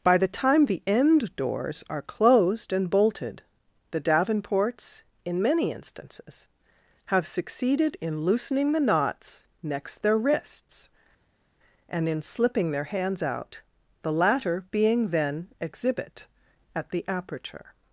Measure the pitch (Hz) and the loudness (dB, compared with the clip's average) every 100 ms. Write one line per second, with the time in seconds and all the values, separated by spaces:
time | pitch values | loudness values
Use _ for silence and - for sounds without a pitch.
0 | 180 170 190 - 262 311 285 190 - 214 | 6 4 4 2 4 6 4 2 0 2
1 | 285 320 220 - 127 113 135 156 - 151 | 6 4 2 -4 -4 -2 -4 -8 -8 -10
2 | - - 226 254 180 220 - 190 180 196 | -10 4 6 8 4 0 -4 -2 2 4
3 | 214 - 117 - _ _ _ _ _ 165 | 4 0 -10 -10 _ _ _ _ _ -4
4 | 156 156 185 214 - 190 214 240 - - | 2 2 2 -2 0 0 0 -4 -16 -18
5 | _ _ - 175 214 339 196 113 - - | _ _ -6 -2 0 2 0 -4 -12 -16
6 | - - - - - _ _ _ _ _ | -16 -20 -20 -20 -20 _ _ _ _ _
7 | - 190 165 - - - 247 277 311 - | -2 -2 0 -6 -6 -4 -2 0 0 -2
8 | 165 156 160 233 - 269 285 311 269 165 | -6 -2 0 0 -2 -2 0 0 2 2
9 | 135 - - - _ _ 156 139 - - | 0 -4 -14 -18 _ _ -6 -6 -8 -4
10 | 214 220 247 294 - - _ - - _ | 0 0 0 -2 -4 -20 _ -20 -20 _
11 | _ _ _ _ _ _ _ _ _ 170 | _ _ _ _ _ _ _ _ _ -2
12 | 165 156 - - 240 240 170 143 143 202 | -2 -2 -4 0 0 2 0 -2 -4 -4
13 | 185 185 151 123 - - _ _ _ _ | -4 -2 -4 -6 -10 -18 _ _ _ _
14 | 160 156 185 262 196 175 185 214 214 240 | -4 2 2 2 -2 -4 -4 0 2 2
15 | 214 160 143 151 175 _ 160 - 247 254 | 0 0 0 -4 -10 _ -10 -2 -2 -2
16 | - - - _ _ _ _ 165 - 180 | -8 -16 -20 _ _ _ _ -10 -4 -6
17 | - 185 185 143 - - - _ _ | -4 -6 -6 -12 -10 -16 -20 _ _